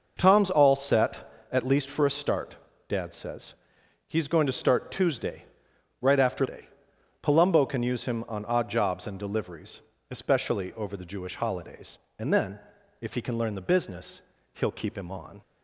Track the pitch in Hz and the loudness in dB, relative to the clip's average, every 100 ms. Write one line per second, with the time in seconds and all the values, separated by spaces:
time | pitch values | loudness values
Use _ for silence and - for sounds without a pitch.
0 | _ - 185 208 202 151 143 135 - 117 | _ 4 6 6 4 6 6 6 2 4
1 | 120 - - - _ 127 120 139 - - | 2 -2 -18 -20 _ -2 2 2 2 0
2 | 139 - - 95 - - _ _ _ 98 | 0 0 -2 -2 -4 -14 _ _ _ -4
3 | 87 - 87 78 - - _ _ _ _ | -4 -8 -10 -10 -14 -18 _ _ _ _
4 | _ 160 139 170 143 - - 123 - - | _ -4 2 2 2 2 2 2 0 0
5 | 180 143 92 78 - _ _ _ _ _ | 0 0 -6 -6 -20 _ _ _ _ _
6 | 127 139 127 - 135 65 - _ _ _ | 2 4 2 2 -4 -4 -18 _ _ _
7 | _ _ - 147 185 170 139 127 123 127 | _ _ 2 4 6 4 2 0 -2 -2
8 | - 117 117 107 104 120 110 113 101 90 | -2 -4 -4 -8 0 0 0 0 0 -2
9 | - 95 101 107 - 82 101 - _ _ | -6 -8 -4 -4 -4 -14 -14 -16 _ _
10 | _ 131 - 135 - 110 92 113 101 95 | _ -10 0 0 2 -2 -4 -6 -6 -6
11 | 85 98 90 - 117 90 - - - - | -8 -8 -8 -4 -4 -4 -8 -16 -18 -18
12 | _ - 117 190 101 104 - _ _ _ | _ -8 0 0 -2 -8 -18 _ _ _
13 | 113 127 117 117 113 101 90 180 - 87 | -6 -6 -4 -2 -2 -4 0 0 0 -10
14 | - - _ _ _ - 113 - 104 104 | -12 -16 _ _ _ -4 -4 -2 -6 -6
15 | 90 95 78 101 _ _ | -8 -10 -10 -18 _ _